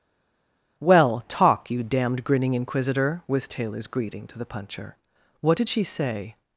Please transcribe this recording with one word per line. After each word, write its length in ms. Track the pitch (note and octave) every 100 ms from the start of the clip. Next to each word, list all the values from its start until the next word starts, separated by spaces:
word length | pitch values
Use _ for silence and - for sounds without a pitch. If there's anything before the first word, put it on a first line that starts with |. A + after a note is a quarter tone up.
| _ _ _ _ _ _ _ _
"Well, 440 | D3+ F3+ C3+ A#2 -
talk, 440 | - F3 G#2+ -
you 100 | B2
damned 420 | A2+ C3 B2 B2
grinning 300 | A#2+ C3+ C3
inquisitor!" 720 | B2 B2 C3+ B2+ C3+ C3+ E3+ -
was 220 | C3+ -
Taylor's 400 | - A2+ A2 A2
greeting 400 | C3 G#2+ G2 A2
to 120 | A2+
the 60 |
puncher. 520 | A#2+ A2 G2+ - G#2 - _ _ _ _
"What 160 | D3+ E3
did 140 | A#3+
she 160 | A3
say?" 520 | F#3+ - C3+ G#2+ G2 - _